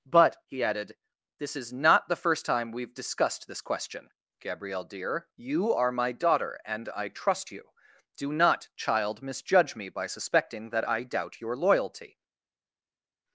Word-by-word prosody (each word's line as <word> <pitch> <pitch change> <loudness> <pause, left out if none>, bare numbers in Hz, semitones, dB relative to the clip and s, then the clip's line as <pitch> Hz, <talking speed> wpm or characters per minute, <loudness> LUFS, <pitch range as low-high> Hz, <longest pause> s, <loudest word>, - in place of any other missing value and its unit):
But," 170 +5 +7
he 130 -2 -4
added, 105 -2 -2 0.4
"this 145 0 -5
is 125 -3 -7
not 155 +6 +6
the 175 - +1
first 165 -3 +1
time 115 -1 0
we've 125 +1 -7
discussed - - -1
this - - -8
question, - - -6 0.3
Gabrielle 95 -2 -6
dear. 100 - -5
You 245 -2 0
are 125 0 +2
my 125 0 0
daughter, 170 +7 +1
and 110 +1 -5
I - - -5
trust - - -1
you. - - -14 0.5
Do 140 +1 -4
not, 170 +3 +4
child, 110 +1 0
misjudge 145 +4 +3
me 100 -3 -8
by - - -5
suspecting 115 0 0
that 115 +1 -1
I 115 0 0
doubt 125 - -5
your 120 +2 -4
loyalty." 400 - +1
125 Hz, 155 wpm, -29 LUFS, 115-165 Hz, 0.5 s, But